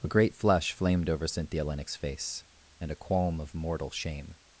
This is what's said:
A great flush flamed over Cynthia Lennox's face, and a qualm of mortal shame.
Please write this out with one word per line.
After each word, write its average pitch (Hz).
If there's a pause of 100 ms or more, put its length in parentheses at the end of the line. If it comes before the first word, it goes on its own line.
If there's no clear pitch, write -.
A -
great 110
flush 95
flamed 90
over 80
Cynthia 80
Lennox's 73
face, - (360)
and 85
a 76
qualm 90
of 73
mortal 80
shame. 78 (240)